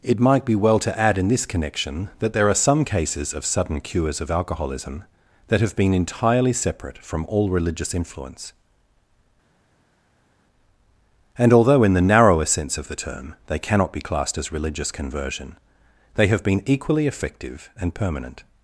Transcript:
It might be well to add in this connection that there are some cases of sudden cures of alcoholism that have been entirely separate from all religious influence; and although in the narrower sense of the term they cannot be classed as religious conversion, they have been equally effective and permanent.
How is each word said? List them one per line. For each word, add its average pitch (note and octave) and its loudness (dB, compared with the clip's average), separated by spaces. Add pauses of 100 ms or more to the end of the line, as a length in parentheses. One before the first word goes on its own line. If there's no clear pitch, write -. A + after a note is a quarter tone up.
It A#2 0
might C3 4
be A2+ 2
well G#2+ 4
to - -4
add G#2+ 2
in F#2 0
this A#2+ 0
connection D#2 -6 (100)
that A2 -2
there G#2 4
are - 2
some D3 2
cases D2+ -4
of D2 -8
sudden E2 -2
cures D#2 -4
of C#2 -6
alcoholism D2 -6 (460)
that G#2+ 2
have A2 -2
been F#2+ 2
entirely A#2 0
separate - -6
from E2 -6
all G#2 0
religious E2+ -2
influence; D2 -10 (2750)
and A#2+ 4
although A#2+ 8
in G2 6
the F2+ 4
narrower G2+ 6
sense - -4
of D2 -10
the D2 -8
term - -12 (140)
they D#2 -4
cannot G2 0
be D2+ -8
classed D2 -4
as - -8
religious D2+ -6
conversion, C#2 -8 (560)
they G#2+ 4
have G2+ 2
been G2 2
equally D3+ 0
effective - -8 (100)
and F2 -2
permanent. C#2 -6 (200)